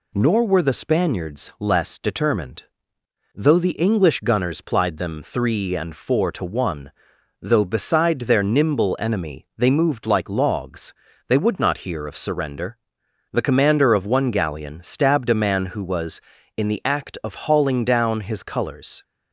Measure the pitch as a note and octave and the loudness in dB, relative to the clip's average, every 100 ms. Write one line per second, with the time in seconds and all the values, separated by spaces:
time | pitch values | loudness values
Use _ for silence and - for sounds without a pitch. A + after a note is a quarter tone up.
0 | _ G2+ C3 A3 A3+ F#3+ C#3 B2+ - D#3+ | _ 0 2 2 2 2 2 -2 0 0
1 | F3 G#2 D#2+ C#2+ - _ G#2 F2+ E2+ - | 2 0 -4 -8 -12 _ 0 2 0 -4
2 | G#2+ - D3+ A2 C2+ - _ _ _ _ | -6 -2 -2 -2 -6 -14 _ _ _ _
3 | _ _ _ - G#2+ E3+ F3 - F3+ A3 | _ _ _ 0 4 4 2 0 0 4
4 | F#3 - A2+ G#2+ F2+ D#2+ - G#2+ F2+ D#2 | 4 2 0 0 0 -6 -2 0 0 -2
5 | F2 D#2 - C3 A#2+ A2 F#2+ F2 E2 E2 | -6 -6 -6 -2 -2 0 -2 -4 -6 -10
6 | - B2 F#2 - F2+ A2 A#2 D2+ C#2+ _ | -2 0 0 -2 -6 -2 -2 -4 -12 _
7 | _ _ _ _ G2 A2+ F#2+ A2 - D#3+ | _ _ _ _ 2 2 2 -2 0 2
8 | E3+ D3 A#2 A2 G2 B2 D#3+ C3+ G2+ F2+ | 2 0 2 2 4 2 2 2 0 0
9 | A2 G#2 E2 C2+ _ - B2 C#3+ E3+ A#2 | -2 -2 -4 -10 _ 0 2 4 2 -2
10 | A2 G2+ F2+ G#2 C#3 D#2+ C2+ C#2 - _ | 0 0 0 -2 0 -2 -6 -14 -14 _
11 | _ _ _ C3+ G3+ F#3 G#2 D#2+ F#2 D#2+ | _ _ _ 2 2 0 0 0 -6 -6
12 | D2 - - E2+ D#2 C#2+ F#2 - _ _ | -6 -6 -4 -4 -6 -6 -8 -10 _ _
13 | _ _ _ A#2 B2+ C3 D3 D3+ C3+ G#2 | _ _ _ -2 2 4 4 4 4 4
14 | G2 B2+ C3+ G2+ D#2 D2+ D2+ D#2+ - - | 2 0 2 0 -2 -4 -10 -10 -10 0
15 | C#3 C#3+ A#2+ A2 G#2 F#2+ F#2 G#2+ F2+ F2 | 2 2 2 2 2 0 -2 -6 -4 -4
16 | E2 - _ _ _ - G#2+ G#2+ C3 C#3+ | -4 -8 _ _ _ -4 -2 -2 -2 -4
17 | - - A2 - - D3+ C#3 B2+ A#2 A#2+ | -6 -10 -10 -8 2 2 4 2 2 2
18 | A#2 A2 G2 G#2+ - C3 E2+ D2 - - | 2 -2 -4 -6 -4 -4 -4 -6 -8 -8
19 | _ _ _ | _ _ _